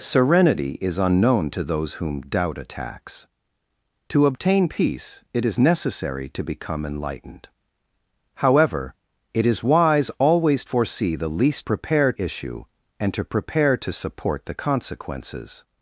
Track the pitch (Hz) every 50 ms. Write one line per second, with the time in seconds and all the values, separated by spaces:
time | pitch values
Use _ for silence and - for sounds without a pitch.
0 | - - - 135 127 135 165 180 185 156 101 73 69 69 65 - - 92 82 92
1 | 95 92 92 92 104 127 127 104 80 73 - 95 80 76 82 78 80 76 - -
2 | 87 78 73 71 67 71 - 95 87 85 - - 71 - - - 64 58 55 -
3 | _ - - - - _ _ _ _ _ _ _ _ _ _ _ _ _ _ _
4 | _ _ - 147 143 143 135 _ - 185 196 196 185 160 - - 180 110 67 65
5 | - - - - _ _ - 120 113 117 92 110 123 156 175 - - 139 - -
6 | - 76 67 67 67 69 _ - 80 71 78 _ - - 82 76 76 73 73 73
7 | 73 71 69 62 _ 60 58 - - _ _ _ _ _ _ _ _ _ _ _
8 | _ _ _ _ _ _ _ - - 135 127 147 160 139 82 71 65 65 - _
9 | _ _ _ _ _ _ - 113 107 120 113 - - 120 151 170 170 160 151 147
10 | 135 - - _ 131 151 170 170 160 156 143 127 - - - 123 117 - - -
11 | 110 87 80 69 82 80 78 85 120 147 143 - - - 110 - - - 160 151
12 | 143 131 120 - 95 82 - - - 64 58 58 57 _ _ _ _ _ _ _
13 | 107 101 - - 101 _ - 110 - - - 160 147 143 131 120 - - - -
14 | - 76 - - - 101 76 71 _ - - - - 147 139 123 - - - -
15 | - - 69 65 - - - 64 57 - - - _ _ _ _